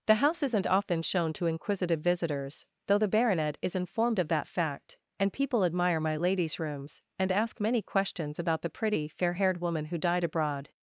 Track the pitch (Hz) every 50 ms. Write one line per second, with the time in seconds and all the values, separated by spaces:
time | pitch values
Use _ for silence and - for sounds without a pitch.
0 | _ - 220 214 262 302 339 - 294 254 233 202 185 180 180 196 - - 175 165
1 | 165 - - 175 170 160 156 - 175 165 160 160 - - 202 190 185 165 170 156
2 | 156 175 180 - 175 156 147 139 139 139 - - - _ _ _ _ - 202 202
3 | 214 196 214 214 247 240 185 165 151 151 143 - - 185 - 185 180 - - -
4 | 226 240 226 196 170 156 165 151 - - - 185 165 151 143 139 _ - - _
5 | _ _ _ _ 196 196 - - 277 269 - 220 190 175 160 180 180 180 170 160
6 | 156 160 156 156 170 180 196 185 170 160 - - 165 151 147 139 139 143 - -
7 | _ _ _ - 190 180 180 196 226 226 - - 202 214 254 226 - - - 196
8 | 196 - - - 156 147 151 - 170 175 160 160 - 170 - - 220 214 202 156
9 | 151 151 - - 180 175 175 175 196 190 180 170 175 170 165 156 151 151 175 160
10 | - 175 175 180 175 160 - 165 156 151 143 139 143 - _ _ _ _